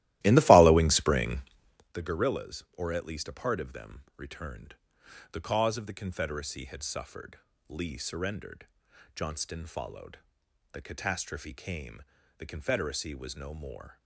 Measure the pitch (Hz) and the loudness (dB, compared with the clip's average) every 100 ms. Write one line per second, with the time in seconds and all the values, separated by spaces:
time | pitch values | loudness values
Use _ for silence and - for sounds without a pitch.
0 | _ _ 101 135 - 90 82 82 80 - | _ _ 6 6 12 12 12 8 6 2
1 | - 67 58 58 - _ _ _ _ - | 2 0 -2 -6 -10 _ _ _ _ -10
2 | 80 82 127 87 52 - - - 87 85 | -8 -2 -2 -2 -8 -16 -18 -8 -4 -4
3 | 80 76 - - 131 101 67 60 53 55 | -6 -10 -12 -8 -6 -6 -6 -12 -16 -18
4 | - - 69 - 76 55 - - _ _ | -20 -18 -16 -12 -12 -14 -18 -20 _ _
5 | - - - - - 107 113 110 104 92 | -20 -20 -14 -12 -2 0 2 0 -10 -10
6 | 95 87 80 76 71 - 64 - - - | -8 -6 -6 -6 -8 -12 -12 -12 -10 -10
7 | - - - - _ _ _ 76 87 67 | -12 -16 -18 -20 _ _ _ -8 -8 -8
8 | - 82 92 104 - - - _ _ - | -10 -6 -6 -8 -12 -18 -20 _ _ -20
9 | - - 80 76 - 82 82 - 53 50 | -20 -8 -8 -6 -10 -10 -10 -10 -10 -12
10 | - - _ _ _ _ _ 73 - 92 | -18 -20 _ _ _ _ _ -16 -14 -6
11 | 98 92 - 76 78 67 - 82 62 53 | -4 -4 -8 -10 -12 -12 -10 -10 -10 -16
12 | - _ _ _ - 80 - 123 76 67 | -20 _ _ _ -12 -6 -2 -2 -2 -6
13 | 80 69 65 76 69 78 71 50 - - | -10 -10 -12 -12 -12 -10 -12 -14 -16 -20